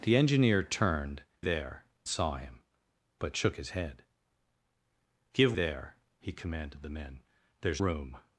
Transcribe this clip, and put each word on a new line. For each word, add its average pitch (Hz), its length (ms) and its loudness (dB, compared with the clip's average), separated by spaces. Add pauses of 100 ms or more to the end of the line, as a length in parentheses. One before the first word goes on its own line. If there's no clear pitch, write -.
The 113 140 6
engineer 135 460 6
turned 73 580 0 (180)
there 76 460 -4 (220)
saw 78 300 -2
him, 60 240 -14 (580)
but 76 160 -4
shook - 220 0
his 71 140 -10
head. 82 320 -6 (1300)
"Give 131 220 6
there!" 80 460 -2 (240)
he - 100 -8
commanded 76 520 -8
the 76 60 -10
men; 71 320 -10 (400)
"there's 87 220 0
room." 76 420 -2 (200)